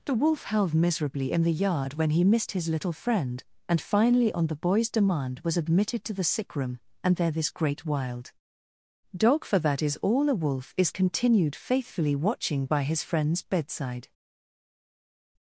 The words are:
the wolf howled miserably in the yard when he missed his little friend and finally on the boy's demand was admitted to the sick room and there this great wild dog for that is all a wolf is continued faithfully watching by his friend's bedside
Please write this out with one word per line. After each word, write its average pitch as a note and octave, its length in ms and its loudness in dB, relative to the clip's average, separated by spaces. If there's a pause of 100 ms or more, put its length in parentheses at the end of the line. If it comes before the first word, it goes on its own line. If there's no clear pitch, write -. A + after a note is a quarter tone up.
the C4+ 100 0
wolf D4 300 0
howled G3+ 280 0
miserably D3+ 580 0
in E3+ 120 2
the E3 100 2
yard D3+ 400 -2
when D#3 160 0
he E3 140 2
missed G#3+ 300 2
his E3+ 140 -4
little D#3+ 260 -2
friend C#3 500 -4 (260)
and E3+ 100 2
finally A#3 540 2
on E3+ 140 0
the D3+ 80 -2
boy's G3 340 0
demand D#3 540 0
was E3 140 0
admitted F3 480 0
to G#3+ 80 -6
the F#3+ 100 -4
sick - 320 -4
room B2+ 240 -2 (240)
and F3+ 140 4
there E3+ 140 2
this D#3 200 -2
great D3 340 -2
wild B2+ 460 -4 (840)
dog A#3+ 300 2
for G3 140 2
that D3 220 2
is D3 160 -2
all B3+ 320 2
a C4+ 60 2
wolf C#3+ 400 -2
is F3+ 140 2
continued F#3 680 2
faithfully F3 600 -2
watching C#3+ 500 -2
by D3 160 0
his D3 220 -4
friend's D#3 400 0
bedside B2 640 -4 (1400)